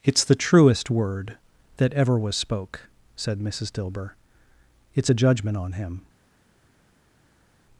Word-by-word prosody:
"It's 140 -1 +4
the 135 - +4
truest 140 -8 +5
word 110 -2 -4 0.4
that 130 0 +1
ever 135 -4 +2
was 105 -3 -3
spoke," 95 -5 -6 0.3
said 105 -2 -5
Missus 105 0 -6
Dilber. 100 -1 -9 0.8
"It's 135 0 +2
a 120 -3 +3
judgment 110 -5 +2
on 90 0 -8
him." 95 -2 -10
110 Hz, 125 wpm, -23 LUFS, 100-130 Hz, 0.8 s, truest